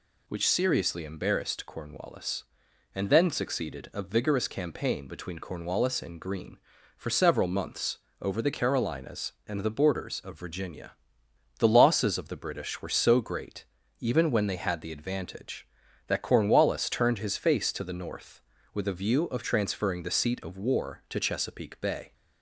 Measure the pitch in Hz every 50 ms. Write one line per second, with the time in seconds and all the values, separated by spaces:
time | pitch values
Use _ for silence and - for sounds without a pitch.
0 | _ _ _ _ _ _ 107 104 - - - - 185 190 156 107 87 - - 85
1 | 80 76 80 78 90 101 104 90 - - - - - - - 80 76 76 73 -
2 | - - - - - - - - - _ _ _ _ _ _ _ _ _ _ 95
3 | 98 101 135 160 185 175 - - 95 - - - 82 76 71 71 - - - 101
4 | 95 87 98 156 143 156 147 127 - - - - 90 85 78 - 143 135 107 73
5 | 71 69 82 - - 101 87 80 - - 90 85 85 85 90 104 120 127 127 -
6 | - - 85 82 - 92 98 90 - - - - _ _ _ - - _ _ _
7 | - - - - 185 175 143 117 98 87 92 98 87 - - - - - - -
8 | _ _ _ _ - 98 95 107 117 143 143 - 123 127 139 135 110 87 73 67
9 | 65 - 82 - - - _ _ _ - 104 101 95 107 113 131 147 151 - -
10 | - - - - - 95 80 - 90 85 82 92 95 90 76 - - - - _
11 | _ _ _ _ _ _ _ _ _ _ _ _ 117 110 110 120 127 156 160 -
12 | - 107 92 92 80 - 90 76 - 80 73 76 71 - - - - 82 - -
13 | - 117 120 131 110 - 87 80 - - - - - _ _ _ _ _ _ _
14 | 123 113 123 156 170 160 123 107 104 101 92 92 - 101 87 80 - 80 80 73
15 | 73 95 95 95 92 - - - - - - - - _ _ _ _ _ _ _
16 | _ _ 95 - - - 127 117 104 101 113 143 156 120 78 76 - - - -
17 | 120 120 120 98 107 104 - - - 170 151 104 - - - - 98 87 90 90
18 | 90 82 - - - - - - _ _ _ _ _ _ _ 104 92 101 92 85
19 | 98 107 120 143 170 - - 120 - - - 107 101 95 - - 107 98 90 90
20 | 85 - - - - 120 120 - - 98 92 95 98 123 131 104 71 69 69 -
21 | _ _ - 107 - - 87 80 - - - - 82 73 - _ - 101 87 71
22 | - - _ _ _ _ _ _